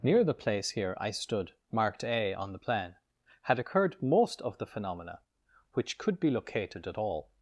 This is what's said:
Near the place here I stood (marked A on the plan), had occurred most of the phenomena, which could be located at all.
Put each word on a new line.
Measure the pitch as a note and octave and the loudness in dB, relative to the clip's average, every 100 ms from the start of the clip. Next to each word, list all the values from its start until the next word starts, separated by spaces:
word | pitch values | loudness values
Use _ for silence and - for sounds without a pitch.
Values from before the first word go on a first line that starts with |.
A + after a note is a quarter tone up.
Near | B2+ A3 | 6 6
the | F3+ | 4
place | - - G2+ - | 2 0 0 -2
here | - F#2+ F#2 | -2 -2 -2
I | G#2 | -4
stood | G#2 - G#2+ F2 _ _ | -4 -2 -2 -2 _ _
(marked | A2+ A2 - | 0 0 0
A | A#2 A#2 G2+ | -2 0 0
on | F#2+ G2 | -2 -6
the | F#2+ | -6
plan), | - A2 F2+ - _ _ _ _ | -2 -2 -2 -12 _ _ _ _
had | - B2+ | 0 0
occurred | B2 F#3+ G3 - | 2 2 2 0
most | B2+ F3+ A#3 - | 4 4 4 0
of | A#2+ - | -8 -6
the | C3+ | -8
phenomena, | - G2 F2 E2+ F2 _ _ _ _ _ | -6 -6 -6 -10 -16 _ _ _ _ _
which | - - - | -4 -4 -2
could | - F#3 | -2 0
be | D#3 | 0
located | A#2 - A2+ F#2+ F2 F2 | 0 -2 -4 -4 -8 -8
at | E2+ | -4
all. | G#2+ D#2 - _ | -4 -4 -8 _